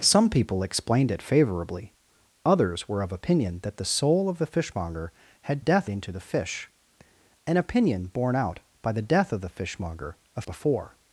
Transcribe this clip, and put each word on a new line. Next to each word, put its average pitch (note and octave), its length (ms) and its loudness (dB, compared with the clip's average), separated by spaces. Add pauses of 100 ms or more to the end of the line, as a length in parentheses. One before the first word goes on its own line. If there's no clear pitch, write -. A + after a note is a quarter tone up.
Some G#3+ 300 6
people G2 320 2
explained A#2 480 2
it F#2+ 100 -4
favorably. F#2 720 0 (500)
Others A#2+ 460 2
were G2+ 140 -2
of F#2 80 -6
opinion F#2+ 500 0
that - 160 -8
the F#2+ 80 -6
soul F3 440 0
of F3 100 -6
the D#3+ 80 -2
fishmonger E2 640 -4 (320)
had C#3+ 180 -4
death E3+ 300 2
into G2+ 220 -6
the F#2 80 -8
fish, - 500 -6 (760)
an E3+ 100 2
opinion C#3+ 560 0
borne B2 220 0
out G2 240 -2 (240)
by A2+ 80 0
the A2 100 -2
death F3 300 2
of G2+ 100 -2
the F2+ 80 -8
fishmonger E2 680 -8 (200)
a A2+ 60 -6
before. - 540 -4 (180)